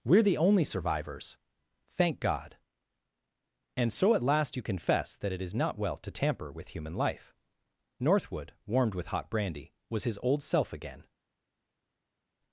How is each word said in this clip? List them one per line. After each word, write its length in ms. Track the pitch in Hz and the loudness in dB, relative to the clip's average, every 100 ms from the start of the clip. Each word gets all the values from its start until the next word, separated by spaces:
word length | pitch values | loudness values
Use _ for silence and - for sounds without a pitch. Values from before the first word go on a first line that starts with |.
We're 200 | 113 190 | 6 6
the 140 | 202 135 | 6 4
only 260 | 180 208 | 4 4
survivors 720 | 147 95 82 78 76 71 - - _ _ _ _ _ | 2 0 0 -2 -4 -6 -8 -8 _ _ _ _ _
thank 320 | - 175 143 | -2 0 0
God!" 380 | 104 76 - - _ _ _ _ _ _ _ _ _ _ _ - | -2 -2 -6 -20 _ _ _ _ _ _ _ _ _ _ _ -2
"And 160 | 120 | -2
so 220 | - 196 | 2 2
at 80 | 226 | 2
last 320 | 123 151 147 | 2 0 0
you 80 | 127 | -4
confess 520 | - 95 - 113 - | -4 -2 0 0 0
that 160 | - 101 | -4 -4
it 120 | 92 | -4
is 100 | 90 | -4
not 240 | 107 156 101 | -2 -2 -2
well 180 | 101 73 | -4 -4
to 120 | - | -8
tamper 420 | - 151 127 73 | -4 -4 -2 -8
with 180 | 78 - | -10 -10
human 260 | 82 78 | -8 -6
life?" 400 | 90 135 78 - _ _ _ _ _ _ _ | -2 -4 -4 -16 _ _ _ _ _ _ _
Northwood, 540 | 127 196 - 82 73 _ | 2 2 0 -8 -8 _
warmed 300 | - 123 120 | -2 0 4
with 180 | 92 - | 2 2
hot 160 | 90 - | -4 0
brandy, 440 | 110 101 76 - _ _ | -2 0 -4 -10 _ _
was 140 | 113 | -2
his 120 | 123 101 | 0 0
old 180 | 123 147 | 0 0
self 320 | - 165 123 | 2 0 0
again. 320 | 78 76 65 - _ _ _ _ _ _ _ _ _ _ _ _ _ _ | -6 -10 -14 -20 _ _ _ _ _ _ _ _ _ _ _ _ _ _